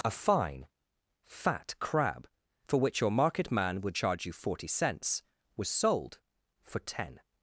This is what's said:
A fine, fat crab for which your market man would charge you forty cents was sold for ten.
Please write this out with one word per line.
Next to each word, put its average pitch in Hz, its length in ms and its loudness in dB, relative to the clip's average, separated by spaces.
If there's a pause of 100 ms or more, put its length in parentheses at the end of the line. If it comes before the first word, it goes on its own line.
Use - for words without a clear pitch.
A 220 60 2
fine, 87 560 2 (560)
fat - 560 -4
crab 127 500 0 (420)
for 139 100 4
which - 220 2
your 107 100 4
market 151 400 2
man 95 300 0
would 95 160 -2
charge 90 320 0
you - 80 -6
forty 87 340 -4
cents - 540 -2 (340)
was - 140 -4
sold 143 500 0 (440)
for - 160 -6
ten. 120 400 -8 (220)